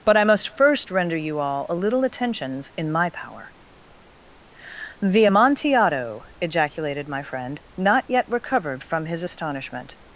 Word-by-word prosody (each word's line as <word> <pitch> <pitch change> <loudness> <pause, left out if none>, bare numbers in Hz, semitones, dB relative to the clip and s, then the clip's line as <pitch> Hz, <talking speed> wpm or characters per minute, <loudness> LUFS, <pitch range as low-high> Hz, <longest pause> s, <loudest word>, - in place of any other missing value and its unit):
But 215 0 +6
I 210 - +6
must 210 -1 +4
first 280 -2 +3
render 180 -3 -1
you 155 -1 -5
all 140 -1 -3
a 170 - -2
little 215 +9 0
attentions 150 - -4
in 160 -2 -4
my 170 +2 +1
power." - - -14 1.5
"The 205 +2 +5
Amontillado!" 210 - +3 0.2
ejaculated 150 -3 -2
my 135 0 -6
friend, 130 +1 -9 0.2
not 205 +7 +3
yet 250 -1 +1
recovered 230 - -3
from 160 -1 -4
his 170 +1 -5
astonishment. 150 -6 -5
170 Hz, 140 wpm, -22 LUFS, 145-215 Hz, 1.5 s, But